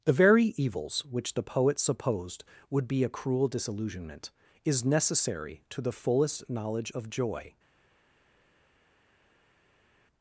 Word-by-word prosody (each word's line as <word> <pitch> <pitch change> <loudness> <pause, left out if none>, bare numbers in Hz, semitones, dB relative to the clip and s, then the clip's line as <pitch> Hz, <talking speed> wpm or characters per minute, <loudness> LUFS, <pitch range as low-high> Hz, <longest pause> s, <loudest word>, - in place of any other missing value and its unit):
The 155 - +5
very 205 - +9
evils 140 +2 -2
which 125 -4 -5
the - - -1
poet 140 +2 +2
supposed 105 -12 -2 0.3
would 140 -2 0
be 135 0 +1
a 120 - 0
cruel 130 +2 0
disillusionment 105 - -7 0.3
is 140 -6 +2
necessary 125 - +1
to - - -9
the 125 -2 -2
fullest 140 +6 0
knowledge 110 -2 -4
of 115 -3 -8
joy. 115 -2 -5
125 Hz, 120 wpm, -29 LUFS, 110-140 Hz, 0.3 s, very